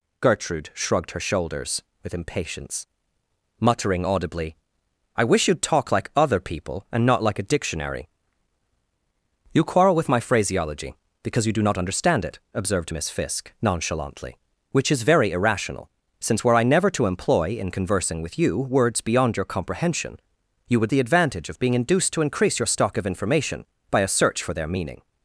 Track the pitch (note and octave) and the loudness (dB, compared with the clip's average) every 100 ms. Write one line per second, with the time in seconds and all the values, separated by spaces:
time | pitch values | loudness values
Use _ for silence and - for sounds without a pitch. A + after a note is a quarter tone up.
0 | _ _ C3 G#2 - E2 D2+ - - G2+ | _ _ 0 2 -2 -8 -8 -10 -2 -2
1 | E2+ E2+ - G2 E2 D2 C2 - _ _ | -2 -8 -2 -2 -2 -6 -6 -8 _ _
2 | F2 F2 E2 - E2 - C#2 - - _ | -10 -8 -6 -6 -6 -10 -10 -12 -12 _
3 | _ _ _ _ _ _ A2+ A#2 G#2 F2+ | _ _ _ _ _ _ 2 2 0 0
4 | F2+ F#2+ E2+ E2+ D#2+ - _ _ _ _ | 0 0 -2 -6 -8 -10 _ _ _ _
5 | _ - A#2 G#3+ - D#3+ - D#3 - G2+ | _ -2 2 2 2 0 2 0 2 -2
6 | - - D3+ G2 - D#2+ - D#2 _ A#2+ | 0 0 2 0 -2 -8 -8 -10 _ 0
7 | B2 B2 G#2+ G2+ F#2 C#3+ - D#2+ C#2+ C2 | 2 2 0 -2 -2 -2 -2 -6 -6 -6
8 | C2+ _ _ _ _ _ _ _ _ _ | -10 _ _ _ _ _ _ _ _ _
9 | _ _ _ _ _ - D#3+ F#3 F#3+ E3 | _ _ _ _ _ 0 2 4 4 4
10 | D#3 B2 - A#2 G2 F#2+ D#2 D2+ C2 - | 2 0 2 2 2 -2 -4 -6 -12 -14
11 | _ _ A2 B2 A2 G#2 G#2 F#2+ F2+ - | _ _ -2 0 0 2 2 2 -2 0
12 | F3+ D3 D#2 - _ A#2+ F#2+ F#2+ E2 D#2 | 2 2 -2 -10 _ -8 -2 -2 -2 -8
13 | - - D2 - - _ A2 F2 - D#2+ | -6 -6 -6 -8 -10 _ -2 0 -4 -6
14 | C#2+ - B1 - _ _ _ C3+ - C#3 | -8 -10 -14 -14 _ _ _ 0 2 0
15 | A2+ E3 G#2 F2 G#2+ G2+ - C#2+ - _ | 4 4 4 2 2 0 -6 -10 -14 _
16 | _ _ - A2 B2 A#2 A#2 D#3 G3 - | _ _ -2 0 4 4 6 4 4 2
17 | G#2 F2+ - A2+ E2 A2+ F#2+ G2 F2+ G2 | 0 0 2 2 2 -4 -6 -4 0 0
18 | - E2 E2 - D#3+ F2+ C3 C3 A#2+ A2+ | 0 -6 -6 -2 0 0 0 2 2 0
19 | A2 A#2+ B2+ G2+ F#2+ F#2+ F2 F2+ E3+ - | 0 2 2 0 -4 -4 -6 -2 -2 -2
20 | - - _ _ _ _ _ A#2+ G#2+ C#3 | -8 -12 _ _ _ _ _ 0 2 0
21 | B2 E3+ D#3 F2+ D2+ D#2+ B2 B2 A#2+ F#3 | 2 2 2 -2 -10 -4 0 0 2 2
22 | - - D3+ - G#3 - A#2 - G#2+ - | 2 -2 -2 0 0 0 -2 0 0 0
23 | F#2+ F#2 G2+ D3+ - B1 - _ _ A#2 | -4 -4 0 0 -2 -8 -12 _ _ 0
24 | G2 - C#3+ - - E2 D#2 F#2 D#2 A#1+ | 2 2 2 0 -6 -6 -4 -4 -6 -10
25 | _ _ | _ _